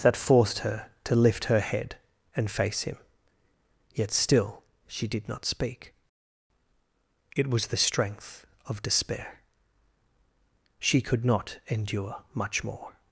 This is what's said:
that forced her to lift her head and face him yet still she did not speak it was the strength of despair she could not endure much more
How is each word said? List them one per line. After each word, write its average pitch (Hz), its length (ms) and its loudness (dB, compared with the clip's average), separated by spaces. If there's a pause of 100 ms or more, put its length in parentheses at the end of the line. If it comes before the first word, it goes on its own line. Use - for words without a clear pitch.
that 123 160 6
forced 120 420 6
her 110 300 -6 (140)
to - 120 0
lift 117 300 4
her 113 140 4
head - 360 -4 (400)
and 107 140 0
face - 360 -2
him - 140 -8 (960)
yet 107 180 -2
still - 500 2 (260)
she - 200 -6
did 107 200 -6
not - 180 -10
speak - 480 -8 (1400)
it 139 140 0
was 117 180 0
the - 80 -4
strength - 720 -4 (200)
of 107 160 -8
despair - 580 -4 (1400)
she - 240 2
could 117 240 0
not 110 320 0 (100)
endure 104 540 -4 (120)
much 104 320 -4
more - 340 -10 (140)